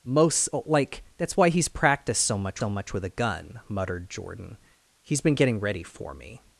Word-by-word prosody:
"Most 150 Hz, +5 st, +4 dB, 0.2 s
like 150 Hz, -4 st, 0 dB
that's 170 Hz, +2 st, -4 dB
why 185 Hz, -3 st, +7 dB
he's 170 Hz, -2 st, +2 dB
practiced 140 Hz, -7 st, +2 dB
so -, -, +1 dB
much 100 Hz, +4 st, -5 dB
so 125 Hz, -, -3 dB
much 100 Hz, +1 st, -7 dB
with 100 Hz, -, -5 dB
a 95 Hz, -, -5 dB
gun," 115 Hz, +1 st, -5 dB
muttered 95 Hz, -3 st, -6 dB
Jordan. -, -, -13 dB, 0.4 s
"He's 150 Hz, -, -1 dB
been 150 Hz, +1 st, +3 dB
getting 130 Hz, -6 st, +3 dB
ready 100 Hz, -4 st, -4 dB
for -, -, -13 dB
me." -, -, -18 dB
120 Hz, 190 wpm, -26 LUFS, 100-145 Hz, 0.4 s, why